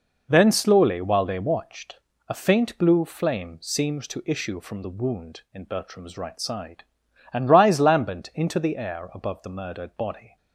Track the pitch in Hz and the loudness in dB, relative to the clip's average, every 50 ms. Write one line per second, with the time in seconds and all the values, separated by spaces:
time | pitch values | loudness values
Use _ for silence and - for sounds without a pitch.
0 | _ _ _ _ _ - 143 160 202 220 208 - - 208 202 196 175 113 90 87 | _ _ _ _ _ 4 6 6 6 6 4 2 2 4 6 6 6 4 2 -2
1 | 92 98 104 98 95 90 95 92 98 143 165 - - _ - - - - - _ | 0 2 2 2 2 0 -4 -4 -2 -2 -2 -2 -4 _ -20 -20 -20 -20 -20 _
2 | _ _ _ _ _ - - - - - 190 226 240 - - _ 175 170 170 170 | _ _ _ _ _ -10 -10 -4 2 2 4 4 2 -2 -2 _ 4 4 4 4
3 | 160 - - - 175 160 135 98 87 85 82 82 - - - - 147 147 147 143 | 0 -4 -6 -4 -2 -2 -2 -2 -8 -10 -14 -16 -10 -6 -4 -4 -2 -4 -4 -6
4 | 127 - - - - - 151 - - - 95 87 - - 107 98 95 95 90 98 | -10 -10 -12 -10 -6 -6 -6 -4 -4 -6 -8 -8 -10 -10 -10 -10 -10 -10 -6 -4
5 | 120 131 120 90 82 80 80 - _ _ _ 98 87 _ - 92 85 - - 92 | -4 -2 -2 -4 -8 -14 -18 -20 _ _ _ -16 -10 _ -8 -8 -8 -10 -16 -16
6 | 90 87 90 101 90 80 - - - - 120 104 85 80 85 - - _ _ _ | -16 -14 -10 -10 -10 -10 -10 -10 -8 -8 -6 -8 -8 -12 -16 -20 -20 _ _ _
7 | _ _ _ _ _ - - 123 131 123 151 180 208 220 175 139 143 151 160 151 | _ _ _ _ _ -8 -6 -4 4 6 8 8 8 6 4 4 4 4 4 4
8 | 120 98 92 90 - - _ - 160 170 - 175 156 160 151 135 117 92 85 85 | 0 -4 -8 -10 -12 -12 _ -4 -4 -2 -2 -2 -2 -2 -4 -4 -8 -8 -8 -8
9 | 87 90 - 101 - 104 95 _ - 92 90 95 95 90 87 87 87 87 _ - | -10 -12 -14 -8 -6 -6 -6 _ -10 -12 -10 -10 -10 -10 -10 -10 -12 -14 _ -8
10 | 117 104 - - 110 110 _ _ _ _ | -6 -6 -6 -10 -16 -20 _ _ _ _